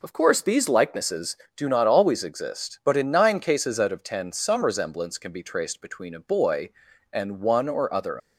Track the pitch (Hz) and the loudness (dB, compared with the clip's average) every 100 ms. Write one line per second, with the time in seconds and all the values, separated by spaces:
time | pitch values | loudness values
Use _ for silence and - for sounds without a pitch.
0 | 165 - 320 - - 254 233 113 147 101 | -10 4 4 6 2 0 4 4 4 0
1 | - 82 85 - _ - 143 123 110 143 | -4 -4 -8 -12 _ -8 -2 2 6 6
2 | 196 113 87 - 64 - - - - 139 | 4 0 -6 -8 -10 -8 -12 -4 0 0
3 | 135 165 220 196 - 147 135 113 101 92 | 2 4 4 2 0 0 0 0 0 -2
4 | - 101 92 - - 233 151 101 80 78 | -6 -6 -6 -6 -2 0 0 -2 -6 -6
5 | 85 - 95 87 - 90 82 - - - | -8 -8 -12 -12 -8 -6 -6 -8 -14 -14
6 | 90 82 - 196 104 76 78 _ _ _ | -14 -14 -4 0 2 0 -6 _ _ _
7 | _ 110 101 98 107 117 143 147 135 95 | _ -6 -6 -4 0 2 0 -4 -2 -4
8 | 92 60 _ | -6 -10 _